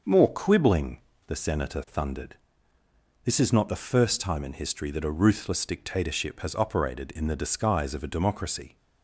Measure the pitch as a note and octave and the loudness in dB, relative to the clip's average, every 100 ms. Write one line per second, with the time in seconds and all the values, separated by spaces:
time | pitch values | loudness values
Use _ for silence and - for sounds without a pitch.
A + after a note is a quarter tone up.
0 | - F#3+ D#3+ - - G#3 C#3 E2+ C2 B1+ | 4 6 6 4 4 6 6 4 0 -10
1 | _ _ _ - - D2+ C#2 - - - | _ _ _ -6 -2 -2 -2 -6 -6 -6
2 | C#2+ C2 B1 - _ _ _ _ _ _ | -4 -6 -12 -18 _ _ _ _ _ _
3 | _ _ - - B2+ A2+ - F2+ - B2+ | _ _ -4 0 4 4 2 -4 0 2
4 | A#2 - F#2+ D#2 C#2 C#2+ D2 - D2 D2 | 2 0 -2 -4 -6 -8 -8 -6 -4 -4
5 | D2+ D#2 G#2+ G#2 - F2+ - F2 - F#2+ | -4 6 6 6 -2 -6 -6 -8 -6 -4
6 | D#2 - - - E2+ - A2 F#2 C#2 B1+ | -4 -4 -6 -8 -8 -4 -2 0 -2 -4
7 | C2+ - D#2 D2+ D2+ - A2 F2+ C#2 D2 | -12 -4 -4 -2 -4 -2 0 0 -2 -6
8 | C#2+ E2 G2 G2+ F2+ - C2+ _ _ _ | -6 0 -2 -2 -8 -8 -12 _ _ _